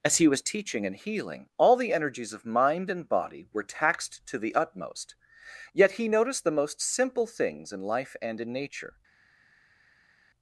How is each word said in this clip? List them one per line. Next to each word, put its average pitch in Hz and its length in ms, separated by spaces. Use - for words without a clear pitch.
As 147 140
He 165 100
was 135 140
teaching 160 460
and 95 80
healing, 98 520
all 208 160
the 240 180
energies 127 400
of 104 100
mind 143 460
and 175 180
body 87 460
were 107 100
taxed - 640
to - 140
the 110 160
utmost; - 580
yet 190 180
He 226 180
noticed 233 340
the 156 140
most 147 240
simple 254 460
things 82 440
in 101 100
life 113 380
and 113 220
in 117 100
nature. - 460